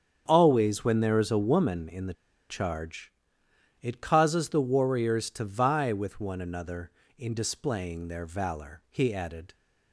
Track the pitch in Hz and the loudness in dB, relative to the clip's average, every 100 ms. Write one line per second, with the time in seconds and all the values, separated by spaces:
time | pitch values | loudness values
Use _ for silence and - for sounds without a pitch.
0 | _ _ - 165 170 123 107 101 120 110 | _ _ 4 8 8 8 4 2 0 2
1 | 110 110 107 107 104 170 143 87 80 90 | 4 2 2 0 2 2 2 -2 -8 -8
2 | 92 87 _ _ _ - 95 80 80 - | -8 -10 _ _ _ -6 -4 -4 -8 -14
3 | - _ _ _ _ _ _ _ 120 - | -20 _ _ _ _ _ _ _ -10 -10
4 | - 156 160 170 151 156 127 135 131 127 | 2 4 4 0 0 0 2 2 2 2
5 | 113 113 - - 107 104 127 151 135 101 | 0 0 -4 -6 -6 0 2 2 0 -2
6 | 101 - 101 92 87 87 85 87 85 _ | -4 -6 -8 -6 -6 -8 -8 -10 -10 _
7 | _ _ 117 113 107 - 147 107 90 85 | _ _ -8 -4 -6 -6 -4 -4 -6 -8
8 | 85 85 82 92 95 78 73 82 _ - | -8 -8 -8 -4 -4 -4 -12 -20 _ -2
9 | 127 98 87 82 87 _ _ _ _ | -2 -2 -8 -10 -16 _ _ _ _